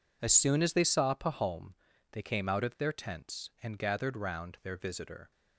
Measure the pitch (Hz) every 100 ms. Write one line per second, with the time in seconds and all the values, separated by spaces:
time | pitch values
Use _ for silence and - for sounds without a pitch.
0 | _ _ 117 - 139 143 165 180 170 -
1 | 135 135 170 - 101 87 92 - _ _
2 | _ 110 - 107 95 98 120 - 147 -
3 | - 82 - - - _ 117 107 104 101
4 | 131 117 98 85 87 - 95 92 95 90
5 | 80 82 82 _ _